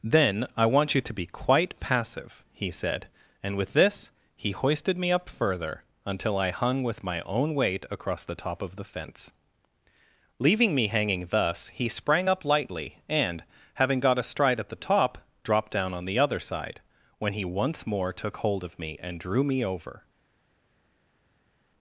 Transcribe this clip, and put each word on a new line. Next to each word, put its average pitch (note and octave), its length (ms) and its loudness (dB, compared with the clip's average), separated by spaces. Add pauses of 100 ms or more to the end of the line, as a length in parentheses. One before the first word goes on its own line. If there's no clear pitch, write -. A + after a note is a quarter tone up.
"Then A2+ 440 4 (100)
I A2+ 80 6
want C#3+ 300 2
you C#3 60 4
to - 120 -10
be F#2 140 -4
quite - 520 2
passive," - 640 -4 (100)
he F#2+ 180 -4
said, - 360 -4 (360)
and G2 120 -4
with G2 180 -2
this, F#3+ 380 2 (240)
he - 160 -4
hoisted D3+ 460 0
me F3+ 140 0
up F3+ 180 0
further F2+ 540 -2 (240)
until G2 300 -2
I F#2+ 120 2
hung B2+ 320 0
with A#2+ 220 -4
my F2 180 -4
own C#3 320 0
weight G#2 380 0
across F#2+ 320 -4
the E2+ 120 -6
top F2 280 -6
of F#2 140 -8
the G2+ 60 -10
fence. - 520 -12 (1040)
Leaving G3 360 4
me A#2+ 140 2
hanging G2 400 0
thus, F2+ 420 2
he A#2+ 200 -2
sprang F3+ 420 2
up F#3 160 0
lightly, C3+ 640 -2
and, G2+ 340 0 (320)
having C3 260 4
got B2+ 180 4
astride B2+ 420 2
at - 80 -8
the - 80 -10
top, F3+ 400 2 (260)
dropped G#2+ 300 2
down F#2 220 0
on F2+ 100 -6
the G2 140 0
other C3+ 200 2
side, E2 420 -6 (360)
when G#2 160 0
he G2+ 120 -4
once G2+ 420 -2
more F#2+ 260 0
took - 260 -6
hold G2+ 240 0
of F2 160 -10
me D#2+ 220 -8
and F2 180 -8
drew G2+ 240 -2
me C3+ 220 0
over. - 400 -8 (1800)